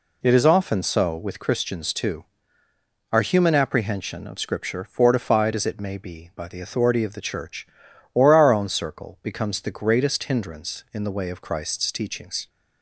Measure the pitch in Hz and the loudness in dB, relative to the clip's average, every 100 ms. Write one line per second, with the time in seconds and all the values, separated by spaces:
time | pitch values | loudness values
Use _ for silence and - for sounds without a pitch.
0 | _ _ 127 123 143 180 - 98 - - | _ _ 4 6 6 4 2 -2 0 0
1 | 90 82 101 - - 123 - 90 78 - | 0 -2 -8 -6 -4 -2 -4 -6 -8 -4
2 | 113 80 - _ _ _ _ _ _ _ | -4 -6 -12 _ _ _ _ _ _ _
3 | _ 110 104 185 175 151 135 123 101 95 | _ 0 2 2 4 4 2 0 -2 -4
4 | - 85 92 107 - 90 - 92 92 - | -6 -10 -12 -10 -6 -6 -6 -10 -10 4
5 | 120 123 - 110 107 110 104 - 101 98 | 4 4 2 2 4 0 -4 -4 -8 -8
6 | 92 82 87 - 87 90 90 131 120 117 | -10 -14 -16 -12 -12 -10 -6 0 2 2
7 | 107 101 - 87 76 - - _ - _ | -2 -6 -8 -8 -10 -14 -18 _ -20 _
8 | _ 123 135 156 147 107 101 - 80 - | _ 4 6 8 6 4 0 -4 -6 -10
9 | 82 90 110 - 110 98 - 98 107 117 | -16 -10 -10 -4 -4 -4 -8 -4 0 2
10 | 135 - - 127 95 78 - - _ 110 | 0 -4 -2 -4 -4 -10 -12 -14 _ -6
11 | 104 98 92 90 - 80 76 - - - | -6 -4 -6 -8 -6 -6 -6 -6 -6 -6
12 | 104 - 87 - - _ _ _ | -8 -8 -10 -12 -12 _ _ _